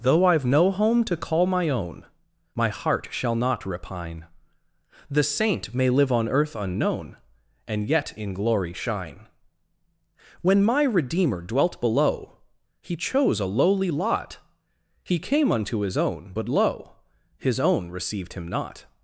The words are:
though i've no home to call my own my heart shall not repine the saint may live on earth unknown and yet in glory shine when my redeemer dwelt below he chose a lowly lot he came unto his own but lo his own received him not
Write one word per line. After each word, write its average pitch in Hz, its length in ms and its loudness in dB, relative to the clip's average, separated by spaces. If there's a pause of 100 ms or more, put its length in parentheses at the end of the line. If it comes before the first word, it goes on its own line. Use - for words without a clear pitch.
though 151 240 4
i've 165 200 4
no 151 260 4
home 220 320 2
to 185 140 0
call 165 280 0
my 180 240 0
own 87 380 -4 (480)
my 117 140 0
heart - 420 -2
shall 120 240 -2
not 120 320 -2
repine 85 580 -6 (880)
the 143 100 2
saint 143 540 -2
may 127 160 2
live 131 200 4
on 117 160 2
earth 147 280 0
unknown 101 640 -4 (500)
and 104 200 -2
yet 143 300 -2
in 104 160 -4
glory 98 400 0
shine 98 540 -8 (1120)
when 196 220 4
my 247 180 2
redeemer 160 600 0
dwelt 127 360 0
below 120 580 0 (440)
he - 140 -6
chose 190 440 0
a 95 140 -2
lowly 185 380 2
lot 160 480 -4 (640)
he 175 160 0
came 285 320 2
unto 110 300 0
his 98 160 -2
own 95 360 -4
but 104 160 -4
lo 151 480 -2 (400)
his 127 240 -2
own 131 300 2
received 90 420 -6
him 85 160 -8
not 107 380 -6 (180)